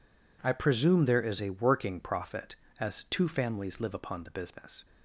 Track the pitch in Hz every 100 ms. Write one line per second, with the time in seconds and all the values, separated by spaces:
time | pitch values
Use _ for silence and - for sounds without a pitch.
0 | _ _ _ _ - - 151 117 156 185
1 | 131 123 110 101 101 95 120 131 101 90
2 | - 92 90 104 - - _ _ 107 -
3 | - - 175 - 120 107 98 - 113 95
4 | - 90 82 - 87 - - - - _